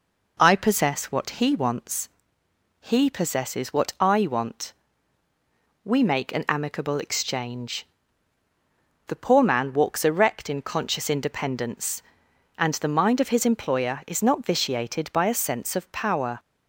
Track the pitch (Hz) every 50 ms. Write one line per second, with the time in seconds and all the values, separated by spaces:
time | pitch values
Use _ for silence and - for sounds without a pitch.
0 | _ _ _ _ _ _ _ - 160 170 196 196 - 214 202 - 156 143 147 -
1 | - - - 131 - - - - 240 262 285 196 135 120 117 - _ - - -
2 | - - _ _ _ _ _ _ _ _ _ _ _ _ _ _ _ - 233 247
3 | 277 277 - - 175 - - 131 131 - - - 127 - - 147 143 - - _
4 | 190 190 202 214 208 151 123 117 113 113 - _ - - - _ _ _ _ _
5 | _ _ _ _ _ _ _ _ _ _ _ _ _ _ _ _ _ 196 233 277
6 | 262 185 139 131 127 - - 160 151 - 151 147 147 147 - - 139 143 143 143
7 | - _ - - - - - 127 120 120 120 123 120 117 - - - _ _ _
8 | _ _ _ _ _ _ _ _ _ _ _ _ _ _ _ _ _ _ _ _
9 | _ - 151 _ - - 254 277 262 175 127 123 135 139 127 143 147 - - -
10 | - 156 160 175 214 220 - - - - 143 143 - - - 165 - - - 156
11 | - - 151 143 - 143 - - 147 139 131 120 120 120 - - - - - -
12 | _ _ _ _ _ _ _ _ _ _ _ - 165 160 151 - - 151 151 156
13 | 180 214 247 262 277 - 240 233 - 240 233 - - - 131 127 127 123 131 143
14 | - - 165 - 208 240 285 294 - - 175 - - - 131 120 117 117 - 160
15 | 156 - - 165 175 208 233 - - - 127 120 - - - 185 - _ - -
16 | - 214 185 151 131 120 120 117 _ _ _ _ _